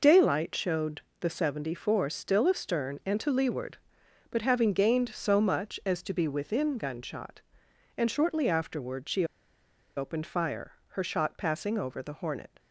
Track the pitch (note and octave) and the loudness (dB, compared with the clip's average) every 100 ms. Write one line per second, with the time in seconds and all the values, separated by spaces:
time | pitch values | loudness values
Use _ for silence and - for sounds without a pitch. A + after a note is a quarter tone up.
0 | C#4+ F4+ G#3+ D3 E3+ - F#3 D#3+ D#3 D3+ | 10 8 8 2 -2 -4 -2 0 -2 -6
1 | _ _ F3 - D#3 D3 D#3 E3+ - G#3+ | _ _ -4 0 -2 0 -6 -2 0 0
2 | D3 - - G3 D4+ F#4 - E3 C3 C#3+ | 0 -4 0 2 2 0 -2 -2 -2 -4
3 | - G#3 - B3+ C4+ B2+ - - _ _ | -2 -2 0 0 0 -2 -6 -12 _ _
4 | _ _ _ A#3 A3 B3+ A3 F#3+ G#3 B3+ | _ _ _ -4 0 2 2 4 4 2
5 | B3 - - G3+ G#3+ D3+ G#3 - G3 F3+ | 0 -4 2 2 4 0 -4 -6 -4 -4
6 | - F3+ D#3+ C#3+ D3 B3 D4+ C4 C#3 B2 | -2 -2 0 -2 -2 0 0 -2 -4 -6
7 | - C3 - - _ _ _ _ _ - | -8 -10 -10 -16 _ _ _ _ _ -2
8 | A#3 - E4 D#4 B3+ E3 D#3+ D3+ B2 C3 | -2 2 0 2 2 0 -2 -6 -6 -6
9 | D#3 - E3 _ _ _ _ _ _ - | -4 -2 -2 _ _ _ _ _ _ -8
10 | C#3 D#3 D#3+ F3 E3 A2 - - _ - | -4 -6 -4 -2 -2 -4 -8 -18 _ -6
11 | F3+ F#3 D#3 - F3 D#3 G3+ A3 C3 C3 | -4 -2 -2 -2 -4 -2 -2 -2 -4 -6
12 | C3 D3 E3+ C3 - _ _ | -10 -6 -6 -6 -10 _ _